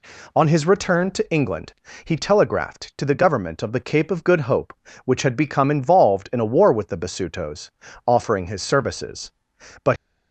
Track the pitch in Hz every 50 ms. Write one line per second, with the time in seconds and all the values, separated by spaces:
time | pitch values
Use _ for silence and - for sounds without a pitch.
0 | _ - - - - - _ 135 160 147 160 165 143 170 202 202 - - 180 170
1 | 180 190 185 - 220 - 170 156 135 113 85 80 90 - _ _ _ - - -
2 | - - 165 143 - - 196 214 156 101 104 87 71 - - _ - - _ -
3 | - 131 143 120 - 185 151 113 92 82 80 - - 104 113 127 - - - 151
4 | 160 - 196 170 _ 170 180 170 127 117 120 85 71 _ - _ _ - - -
5 | _ - 127 - - 139 120 117 156 139 - 147 135 139 147 147 127 135 180 190
6 | 151 107 98 95 - - - 120 113 107 120 160 208 190 135 107 98 _ 101 85
7 | 87 87 - - 95 82 - 90 80 76 76 - - - _ _ - - - -
8 | _ - 123 120 - - 110 95 90 85 110 92 - - 139 139 110 98 82 -
9 | - 55 - - - - _ _ _ _ _ _ - - - - _ 139 117 -
10 | _ _ _ _ _ _